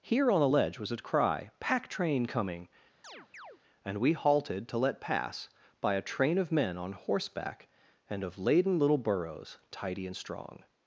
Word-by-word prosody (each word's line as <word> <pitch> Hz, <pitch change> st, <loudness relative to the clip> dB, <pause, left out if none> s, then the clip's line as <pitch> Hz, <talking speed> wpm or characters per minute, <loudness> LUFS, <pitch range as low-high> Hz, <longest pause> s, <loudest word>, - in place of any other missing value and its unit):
Here 250 Hz, +2 st, +3 dB
on 180 Hz, -, +5 dB
the 140 Hz, -, +5 dB
ledge 135 Hz, -1 st, +3 dB
was 105 Hz, 0 st, -5 dB
a 120 Hz, -, -2 dB
cry, -, -, 0 dB
"Pack 255 Hz, -1 st, 0 dB
train 145 Hz, -9 st, 0 dB
coming," 90 Hz, -8 st, -4 dB, 1.2 s
and 100 Hz, +1 st, -4 dB
we 130 Hz, +8 st, +5 dB
halted 145 Hz, -, +1 dB
to 115 Hz, -, -3 dB
let 130 Hz, +3 st, +1 dB
pass -, -, -3 dB, 0.3 s
by 100 Hz, -, +1 dB
a 95 Hz, -, 0 dB
train 140 Hz, -, +1 dB
of 185 Hz, -4 st, 0 dB
men 140 Hz, -, +1 dB
on 90 Hz, +2 st, -6 dB
horseback 95 Hz, -, -4 dB, 0.4 s
and 100 Hz, -1 st, -5 dB
of 90 Hz, 0 st, -7 dB
laden 175 Hz, -, +4 dB
little 145 Hz, 0 st, +5 dB
burros, 95 Hz, -, -3 dB
tidy 95 Hz, 0 st, -6 dB
and 95 Hz, -, -8 dB
strong. -, -, -10 dB
120 Hz, 170 wpm, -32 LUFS, 95-150 Hz, 1.2 s, on